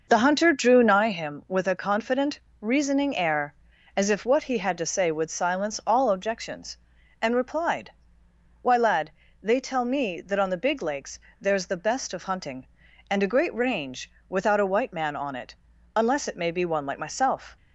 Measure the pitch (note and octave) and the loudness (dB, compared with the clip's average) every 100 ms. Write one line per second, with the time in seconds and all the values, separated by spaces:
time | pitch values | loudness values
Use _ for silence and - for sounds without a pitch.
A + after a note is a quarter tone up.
0 | _ A3+ C4 D4+ E4+ C#4 B3 B3 A#3 G3 | _ 4 6 6 4 4 6 6 6 4
1 | A3+ E3+ D3+ D3 - F#3+ F#3 F#3 G3 G3+ | 2 -2 -6 -8 -4 -2 0 -2 0 -2
2 | - C4 C#4+ - _ _ G#3+ C4+ C#4 C#4 | 0 0 0 -4 _ _ -2 0 2 0
3 | C#4+ - E3+ D3+ D3 _ _ _ _ - | 0 -2 0 0 -4 _ _ _ _ -2
4 | G3 G3+ A3+ D4 D4 A#3+ F#3+ E3+ D#3+ - | 0 0 2 0 2 -2 -2 -4 -4 0
5 | F3 D#3 D#3+ - F3 F#3 G#3 G#3+ - A#3 | 0 0 -4 -2 -2 -2 -4 -6 0 2
6 | C4 F#3+ G#3+ A3+ - F2+ - - _ _ | 2 0 -4 -8 -10 -12 -14 -18 _ _
7 | _ _ A3+ A#3+ B3+ D4+ E4 D3 - _ | _ _ 0 0 -2 -2 -2 -4 -8 _
8 | _ _ _ _ _ _ B3 B3 A3+ E3+ | _ _ _ _ _ _ 2 4 4 2
9 | D#3 _ - _ F#3+ B3+ - C4 A#3+ C#4 | -2 _ -20 _ 0 0 0 -2 0 0
10 | A3+ E3+ F3+ G3 F#3+ F3+ C4 D#4 E3+ C#3+ | -2 -4 -4 0 0 0 0 0 -4 -6
11 | - - - _ G3 G3 F#3 F3+ G#3+ C4 | -10 -18 -20 _ 0 0 0 -2 -2 -2
12 | - F3+ - F#3 D3+ C3 B2+ _ - - | -6 -8 -6 -6 -6 -12 -14 _ -20 -20
13 | - G3 F#3+ B3 E4 G#3+ B3+ G3+ C3+ B2+ | -4 0 2 2 2 0 -2 -2 -6 -10
14 | - _ _ F#3 G#3+ G#3 G3 G3 C4 E3+ | -16 _ _ -2 2 2 2 0 -2 -4
15 | D#3 C#3+ C#3+ C3 G#2+ - _ - - G#3+ | -4 -4 -6 -8 -12 -18 _ -20 -4 0
16 | A3+ C#4+ G#3+ E3+ E3+ E3+ F3+ D#3 C#3 C3+ | 2 0 -2 -4 -4 -2 -2 -2 -4 -8
17 | D3+ - C4 F#3 - - _ | -8 0 0 0 -8 -20 _